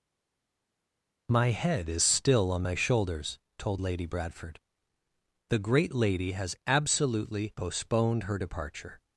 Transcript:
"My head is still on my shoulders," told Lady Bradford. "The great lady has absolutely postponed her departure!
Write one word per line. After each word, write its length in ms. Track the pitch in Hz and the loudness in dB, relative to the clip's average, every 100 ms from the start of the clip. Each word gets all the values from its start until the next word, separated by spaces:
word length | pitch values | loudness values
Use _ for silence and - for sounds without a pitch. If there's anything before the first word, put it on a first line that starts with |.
| _ _ _ _ _ _ _ _ _ _ _ _ - | _ _ _ _ _ _ _ _ _ _ _ _ 0
"My 220 | 117 120 | 2 4
head 380 | 110 175 135 82 | 0 0 -2 -2
is 140 | 82 | 0
still 480 | - - - 127 92 | 2 2 4 4 4
on 100 | 90 | 0
my 140 | 90 90 | 0 0
shoulders," 640 | - 120 92 80 73 - _ - | 2 2 2 -4 -8 -12 _ -8
told 240 | 113 95 | -4 -2
Lady 240 | 92 90 | -2 -2
Bradford. 560 | 85 87 82 - 85 76 _ _ _ _ _ _ _ _ _ | -4 -4 -6 -8 -14 -14 _ _ _ _ _ _ _ _ _
"The 100 | 117 | 0
great 360 | 101 135 180 | 2 2 2
lady 380 | 131 107 90 90 | 0 2 2 -2
has 240 | 95 92 - - | -4 -6 -6 0
absolutely 880 | 139 151 - 143 110 110 104 107 - | 2 2 0 2 0 -2 -4 -6 -4
postponed 680 | 90 - - 113 117 117 | -6 -6 0 2 4 0
her 140 | 95 101 | -2 -4
departure! 680 | 92 - 76 - - - _ | -4 -6 -8 -10 -14 -16 _